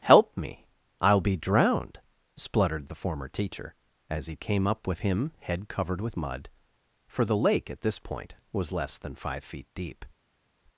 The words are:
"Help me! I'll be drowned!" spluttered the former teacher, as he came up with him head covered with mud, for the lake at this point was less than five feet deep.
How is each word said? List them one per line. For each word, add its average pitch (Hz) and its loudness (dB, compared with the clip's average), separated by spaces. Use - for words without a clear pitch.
"Help 185 8
me! - -8
I'll 101 6
be 95 0
drowned!" 113 0
spluttered 78 0
the - -12
former 73 -4
teacher, - -6
as 78 -4
he 78 -6
came 98 0
up 101 0
with 92 -2
him 104 0
head 87 -6
covered 90 -4
with 113 -6
mud, 69 -6
for - -2
the 104 2
lake 165 0
at - -10
this 110 0
point - -10
was 90 -2
less 80 -4
than - -8
five 69 -8
feet 71 -14
deep. 87 -10